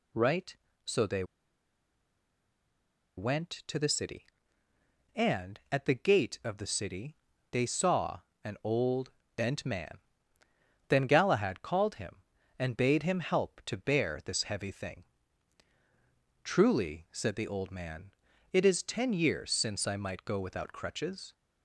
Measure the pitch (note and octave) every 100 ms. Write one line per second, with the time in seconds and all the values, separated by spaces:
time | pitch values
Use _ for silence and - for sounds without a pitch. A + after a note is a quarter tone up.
0 | _ A2+ A#2 E3+ - - _ _ - -
1 | G2+ G2 F#2 _ _ _ _ _ _ _
2 | _ _ _ _ _ _ _ _ _ _
3 | _ - G#2+ D3 E3+ - - D3+ D3 -
4 | G2+ - _ _ _ _ _ _ _ _
5 | _ - A3+ G#2+ F2+ G2+ _ C#3+ - B2
6 | - G3 B2+ - A#2+ G#2 G2+ - G2 F2+
7 | C#3 - _ _ _ B2 A#2+ - F#3 C#3
8 | E2+ F2 _ _ A2 G#2 G#2+ A2+ B2+ B2+
9 | C3 _ _ - A#2 C#3+ C3 F#2+ D#2 -
10 | _ _ _ _ _ _ _ _ _ C#3
11 | C3 D3 G3 C3 G2+ F#2 - F3+ G#3+ -
12 | F2 - _ _ _ - B2+ A2+ B2+ D#3
13 | D3+ F#3 D3+ E3 F#2 - - G#2 - C#3+
14 | F#2 D2+ - F#2+ - G2+ G2 - F#2+ F#2+
15 | - _ _ _ _ _ _ _ _ _
16 | _ _ _ _ - - A3+ E3+ E2+ D#2
17 | - - A#2 F#2+ G#2+ G2 F#2 F#2 E2+ D#2+
18 | G2 _ _ _ _ F#3 F#3+ F3 - -
19 | B3+ F#3 D#3+ F#2+ - - A#2 G2+ - G2+
20 | G2 F#2 - G2+ F#2+ F2+ D#2 - F2+ -
21 | D#3 F#3+ - _ _ _